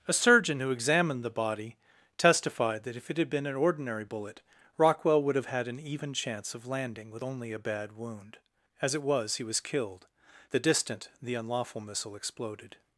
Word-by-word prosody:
A - - +1
surgeon 235 - +7
who 130 0 -1
examined 140 +1 +3
the 120 - -3
body, 110 0 -4 0.4
testified 120 -10 +4
that 125 0 -8
if 125 - -13
it 165 - -7
had 165 - +1
been 145 -2 -2
an 140 -1 -4
ordinary 135 -8 0
bullet 105 0 -10 0.4
Rockwell 160 -1 +6
would 140 0 +1
have 135 -3 0
had 125 -2 -2
an 120 +1 -7
even 150 -1 -7
chance 115 -4 -4
of 120 +1 -13
landing 120 -5 -6
with 115 +3 -9
only 130 -3 -7
a 110 - -6
bad 105 -1 -5
wound. 110 -2 -12 0.5
As 140 0 +2
it 155 - -2
was 135 -7 +1
he 130 - -7
was 110 0 +1
killed 95 -11 -5 0.4
the - - +1
distant - - +1
the 125 +1 -4
unlawful 120 0 -4
missile 105 0 -6
exploded. 105 +1 -8
120 Hz, 190 wpm, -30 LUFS, 110-140 Hz, 0.5 s, surgeon